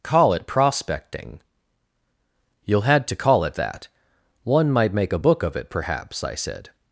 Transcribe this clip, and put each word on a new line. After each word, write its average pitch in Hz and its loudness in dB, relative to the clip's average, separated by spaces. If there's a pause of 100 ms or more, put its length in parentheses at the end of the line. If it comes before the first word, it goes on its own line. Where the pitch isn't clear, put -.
"Call 151 4
it 82 -4
prospecting." - -2 (1200)
"You'll 104 2
had 135 2
to - -6
call 127 2
it 76 -6
that.... - -8 (560)
One 147 2
might 110 2
make 98 -2
a 87 -2
book 156 2
of 85 -6
it - -8
perhaps," - -8
I 64 -8
said. - -10 (220)